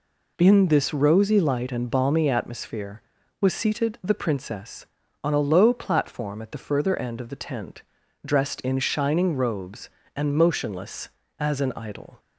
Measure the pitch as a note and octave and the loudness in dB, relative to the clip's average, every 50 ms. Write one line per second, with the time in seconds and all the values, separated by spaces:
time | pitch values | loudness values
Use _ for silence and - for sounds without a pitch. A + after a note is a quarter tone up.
0 | _ _ _ _ _ _ _ - F3 F#3 G#3 G3+ F#3+ E3 D3+ D3 - - - C#3 | _ _ _ _ _ _ _ 4 6 6 8 6 6 6 4 4 2 2 0 2
1 | C#3+ D3 E3 F#3+ G3+ G3 G#3+ G#3 E3+ D3 C3 A#2+ B2 B2 B2 A#2+ B2 A#2 - C3 | 4 4 6 4 4 4 4 4 4 2 0 0 -2 -4 -2 -4 -2 0 0 2
2 | B2+ C#3 D3+ E3 D#3+ C#3+ B2 A#2+ - - - - - - - G#2+ G2+ G2+ G2+ - | 2 2 2 2 2 2 2 0 -2 -4 -10 -12 -10 -8 -8 -8 -8 -8 -12 -16
3 | _ _ _ _ _ _ _ _ - F#3+ - - - G#3+ G#3+ - A3+ A3+ A3 _ | _ _ _ _ _ _ _ _ 0 0 0 2 -2 -2 0 0 -2 -2 -2 _
4 | - F#3 G#3 - - E3+ D3 C3+ - - A2+ G2 G#2 - - - - _ _ _ | -4 -4 -4 -2 0 -2 -2 -2 -4 -8 -8 -8 -8 -14 -18 -20 -20 _ _ _
5 | _ _ _ _ - D3 D3 D3 D3 C#3+ D3+ F3 G#3 A#3+ A#3+ A#3+ - - F3+ D3 | _ _ _ _ -4 0 0 0 2 4 4 6 6 4 2 0 -2 0 0 0
6 | - - - - A#2 G2 G2+ A2 A2 - - - - - C#3+ C#3 D3+ F#3+ F#3+ - | 0 -2 -8 -8 -8 -8 -8 -10 -10 -10 -12 -14 -4 -2 -2 0 0 0 -2 -2
7 | B2+ B2 A#2 A2+ A#2+ A#2 C#3 - - - C#3+ A2+ G2 E2 - - _ _ _ _ | -4 -6 -6 -8 -10 -10 -10 -12 -10 -8 -8 -8 -8 -10 -14 -18 _ _ _ _
8 | _ _ _ _ - - D3 C3+ C#3+ - - - - C3 C3 C3+ - - - D3+ | _ _ _ _ -4 0 0 0 0 0 -6 -6 -4 -2 -2 -2 -2 -2 -2 -2
9 | C#3+ C#3+ D3+ E3+ F#3 F#3 D3+ C3 B2+ A#2+ A2 G2 F#2 F#2 G2 - - - _ _ | 0 0 2 2 0 0 0 0 0 -2 -2 -4 -8 -10 -12 -16 -18 -20 _ _
10 | _ _ _ C#3+ D3 D3 C#3+ D3+ E3 F3 - - - A2+ F#2+ F2+ G2+ - - - | _ _ _ -4 -2 -2 2 4 2 2 2 -2 -6 -6 -6 -6 -8 -10 -12 -14
11 | - - _ _ _ _ _ _ D3 D3+ D3 B2 C#3 C3 - - A#2 A2 - - | -14 -16 _ _ _ _ _ _ -4 -4 -2 -2 -2 -4 -4 -6 -8 -10 -10 -12
12 | - - A#2+ _ _ _ _ | -14 -16 -20 _ _ _ _